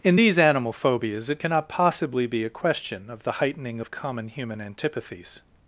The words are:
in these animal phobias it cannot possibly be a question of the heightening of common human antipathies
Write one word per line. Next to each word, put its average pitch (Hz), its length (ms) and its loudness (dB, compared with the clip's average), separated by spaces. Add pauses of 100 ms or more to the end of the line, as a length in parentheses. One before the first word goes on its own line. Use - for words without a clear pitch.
in 180 140 6
these 208 240 6
animal 139 320 4
phobias 117 580 0
it 147 120 -4
cannot 160 320 -2
possibly 135 560 0
be 113 180 -2
a 107 60 -4
question 113 580 -4
of 113 140 -14
the 123 100 -2
heightening 135 480 -4
of 113 140 -8
common 120 360 -6
human 113 320 -8
antipathies 101 800 -8 (260)